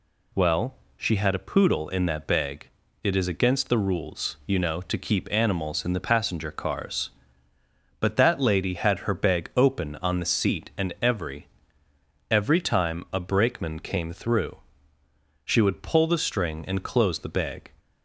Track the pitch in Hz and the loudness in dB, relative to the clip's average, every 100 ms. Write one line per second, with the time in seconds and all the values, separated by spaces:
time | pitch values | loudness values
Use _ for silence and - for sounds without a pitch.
0 | _ _ _ - 90 82 123 - _ _ | _ _ _ 0 2 2 -2 -8 _ _
1 | - 104 101 95 - 196 196 80 78 92 | -2 0 0 -2 0 4 4 2 -2 0
2 | 90 78 - 82 71 76 - _ _ _ | 0 -2 0 0 0 -8 -16 _ _ _
3 | 104 95 90 85 120 135 - 120 98 87 | 0 0 0 2 2 2 0 2 2 0
4 | 76 - - - - 95 85 80 - 101 | -4 -8 -10 -8 -2 0 0 -2 -4 -6
5 | - 98 - 104 113 90 78 76 92 90 | 0 -2 0 0 0 0 -2 -4 -2 -4
6 | - 117 - 85 78 - 80 69 - - | 2 0 0 -6 -6 -6 -4 -4 -6 -8
7 | - _ _ _ _ _ _ _ _ _ | -10 _ _ _ _ _ _ _ _ _
8 | 110 - 143 170 127 98 92 90 107 98 | -2 4 2 4 2 2 0 0 0 0
9 | - 92 98 87 - - 135 - 76 73 | -2 0 2 0 0 2 2 2 -6 -4
10 | 90 90 85 - 101 87 - - 95 - | -2 0 -2 0 0 -2 -8 -6 -6 0
11 | 120 113 76 71 - _ _ _ _ _ | -2 -2 -6 -10 -16 _ _ _ _ _
12 | _ _ _ 110 107 170 - 104 85 82 | _ _ _ 0 4 0 2 2 2 -2
13 | - 95 87 98 120 - 82 80 - 92 | -4 -6 0 2 2 0 -6 -6 -4 -4
14 | 82 82 117 117 78 - _ _ _ _ | -4 -6 -2 0 -2 -8 _ _ _ _
15 | _ _ _ _ - 117 101 90 - 160 | _ _ _ _ 0 4 4 0 0 2
16 | 160 165 - - 85 78 80 95 - 127 | 2 0 -2 -2 -2 -4 -4 -4 0 2
17 | 104 82 85 92 76 - - _ _ _ | 2 0 -4 -4 -4 -8 -16 _ _ _